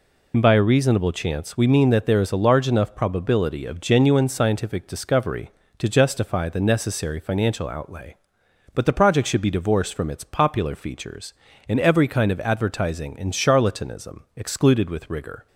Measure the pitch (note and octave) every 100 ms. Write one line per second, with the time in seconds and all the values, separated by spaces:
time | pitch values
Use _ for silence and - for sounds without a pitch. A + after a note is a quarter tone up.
0 | _ _ _ A#2 A2+ G#2+ G#2 C3 C3 A2
1 | F2+ - F2+ D2+ - - A#2+ C#3 C3+ A2+
2 | A2 G#2+ F#2+ F#2+ A2+ C3 C3 A#2 G#2 -
3 | G2+ F#2 F#2+ A#2 E2 D2 B1+ F2 - A#2+
4 | C#3 C#3 C3 - A2+ G#2+ A2 F#2+ - G2
5 | - C3 G2 B1 - _ _ _ A2+ -
6 | C3+ - A2+ F2 E2+ F#2 G2+ A2+ - -
7 | D#2+ D#2 - G2 A2+ A2 C#2+ C#2+ - F#2
8 | A#1 - _ _ _ _ _ - B2+ -
9 | G3+ D3 B2 A2 G2+ F2+ F2+ G#2+ F2+ -
10 | D#2+ C#2 - - D3+ - D#2 C#2 D#2+ B1+
11 | - - - _ _ _ - A#2 E3 E3
12 | C#3+ C3 G#2+ F#2 A2+ A2 G#2+ - F2 E2
13 | C#2+ - F#2+ - - C3+ G#2+ - C2+ G#1
14 | - - _ - - - C#3 A#2+ F2 D#2+
15 | - D#2+ C#2 - _